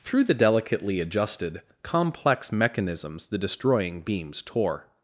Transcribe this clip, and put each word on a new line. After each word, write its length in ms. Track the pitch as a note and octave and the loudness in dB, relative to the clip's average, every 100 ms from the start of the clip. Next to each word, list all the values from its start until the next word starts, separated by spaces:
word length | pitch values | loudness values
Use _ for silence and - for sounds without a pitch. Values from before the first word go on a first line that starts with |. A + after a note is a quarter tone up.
Through 220 | - B3+ | 2 2
the 80 | C4 | 4
delicately 640 | A#2 A2 A2 - G#2+ G2+ F#2+ | 6 6 6 2 -2 0 -2
adjusted, 640 | E2 G2+ G#2 - E2+ D#2+ _ _ | 0 0 -2 -2 -6 -8 _ _
complex 680 | - E3+ E3+ - C#3+ B2+ - | -4 0 0 0 0 0 0
mechanisms 760 | G#2+ A#2 - F#2 E2 D2+ D#2+ - | 0 2 2 -2 -4 -8 -10 -6
the 120 | G#2 | -4
destroying 640 | F#2+ - C3 B2 F2+ E2+ | -4 -2 2 2 0 -6
beams 420 | D#2+ G2 D#2 - | -4 -4 -4 -10
tore. 480 | - A#2 F#2+ D2+ - _ | -6 -2 -2 -2 -10 _